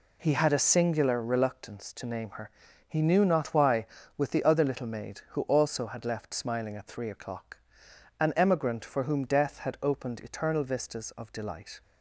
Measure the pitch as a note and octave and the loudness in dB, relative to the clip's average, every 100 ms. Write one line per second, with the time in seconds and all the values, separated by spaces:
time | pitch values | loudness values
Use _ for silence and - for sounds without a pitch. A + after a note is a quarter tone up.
0 | _ _ D#3+ C3+ D#3 C#3 - F3 F3 D#3 | _ _ 0 2 2 2 2 4 4 2
1 | C#3 B2 A2+ B2 B2+ - - G2+ - - | 2 2 0 2 2 -2 -16 -14 -14 -10
2 | A#2+ A#2 A2 - G#2+ _ - - _ D#3 | -6 -6 -6 -10 -14 _ -20 -20 _ 0
3 | D#3 F#3 G3+ E3 C#3+ D#3 C#3+ A#2 G#2+ - | 4 4 4 2 2 2 4 4 -2 -18
4 | - - C#3+ D#3+ D3+ D#3+ C#3+ B2 A#2 A2 | -18 -4 0 4 4 4 2 0 -6 -6
5 | G#2 G2+ - - - D3 D3+ - A2+ A#2+ | -8 -12 -8 -6 2 4 2 -2 -6 -6
6 | A#2 A2 - - B2+ A#2 A2 G#2 - - | -4 -6 -6 -8 -4 -4 -4 -8 -10 -6
7 | A#2 G2 - F#2 _ - _ _ - - | -6 -6 -10 -10 _ -20 _ _ -20 -20
8 | - _ D#3 - F#3+ E3+ C3 A#2 - C#3 | -20 _ 0 4 4 4 0 -4 -4 -4
9 | B2+ C#3+ C3 C#3 D3 - C#3 - C#3+ C#3 | 0 -2 2 2 2 -2 -8 -2 -2 -2
10 | B2+ A#2 - - D#3+ D#3 C3 B2+ - A2+ | -6 -8 -12 -4 -2 0 -2 -4 -6 -10
11 | A2 - A2+ - G#2+ E2 - - _ _ | -10 -12 -12 -8 -8 -10 -14 -18 _ _